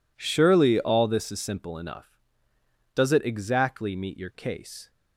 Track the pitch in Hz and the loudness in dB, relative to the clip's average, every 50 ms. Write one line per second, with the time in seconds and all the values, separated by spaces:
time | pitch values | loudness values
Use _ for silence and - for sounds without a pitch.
0 | _ _ _ _ - - - - 156 175 190 180 147 127 113 107 - 101 113 113 | _ _ _ _ -10 -4 2 4 6 6 6 6 6 6 4 2 2 2 2 2
1 | 117 110 110 110 - - 104 - - - 104 92 - 87 82 80 85 80 - - | 2 2 0 -4 -4 -6 -10 -10 -6 -6 -8 -8 -8 -10 -10 -10 -10 -12 -12 -14
2 | - _ _ _ _ _ _ _ _ _ _ _ _ _ _ _ _ _ _ - | -18 _ _ _ _ _ _ _ _ _ _ _ _ _ _ _ _ _ _ 0
3 | 131 135 156 143 - 123 113 107 98 104 123 127 131 127 _ - 110 104 95 92 | 2 4 2 2 2 0 -6 -6 -4 -2 0 0 0 0 _ -6 -6 -6 -6 -6
4 | 95 95 - - 92 92 _ - - 127 95 - - - - - - _ _ _ | -8 -8 -8 -10 -12 -12 _ -10 -8 -8 -8 -8 -12 -18 -18 -18 -20 _ _ _
5 | _ _ _ | _ _ _